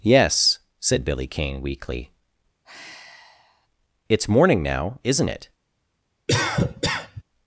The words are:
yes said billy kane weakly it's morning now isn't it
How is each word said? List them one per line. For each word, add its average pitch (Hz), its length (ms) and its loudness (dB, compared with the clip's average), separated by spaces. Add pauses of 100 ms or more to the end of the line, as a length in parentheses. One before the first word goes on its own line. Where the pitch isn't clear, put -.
yes 110 580 4 (200)
said 69 260 -2
billy 67 220 -4
kane 67 340 -6
weakly 65 500 -8 (2000)
it's 107 200 2
morning 117 340 4
now 71 400 -4
isn't 135 260 0
it - 220 -10 (2000)